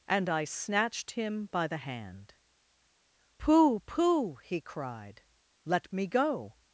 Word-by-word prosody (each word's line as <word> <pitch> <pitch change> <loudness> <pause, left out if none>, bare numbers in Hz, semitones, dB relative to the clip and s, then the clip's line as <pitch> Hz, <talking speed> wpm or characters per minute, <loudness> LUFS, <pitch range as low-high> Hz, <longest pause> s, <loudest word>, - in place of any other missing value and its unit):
and 190 -1 +2
I 160 -2 +1
snatched 205 +9 -1
him 215 -2 -4
by 175 -4 -1
the 160 - -5
hand. 110 -9 -12 1.0
"Pooh, 305 -7 +6
pooh," 315 - +1
he 170 +7 -6
cried, 120 -9 -11 0.4
"let 180 +3 -1
me 195 +1 -2
go. 265 - 0
185 Hz, 125 wpm, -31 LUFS, 145-225 Hz, 1.0 s, Pooh